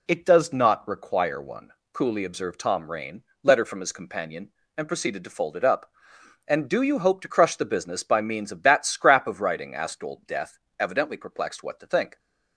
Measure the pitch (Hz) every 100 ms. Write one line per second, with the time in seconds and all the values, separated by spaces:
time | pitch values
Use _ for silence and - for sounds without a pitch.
0 | - 175 - 170 - 131 117 101 - 95
1 | - 95 87 69 69 55 50 _ _ -
2 | 131 107 90 87 90 - 120 92 78 82
3 | 69 101 _ _ 139 127 110 101 92 -
4 | 87 101 80 80 104 _ _ - 156 170
5 | 143 98 90 - 78 87 127 98 - _
6 | _ - - _ - 147 131 208 269 277
7 | 185 190 - - 165 - 104 101 87 90
8 | - 110 110 110 104 90 135 143 - -
9 | 160 131 - 95 98 80 69 67 80 -
10 | 73 69 _ 73 76 _ _ - 101 101
11 | 151 117 - - 76 - 71 - - 175
12 | - - _ _ _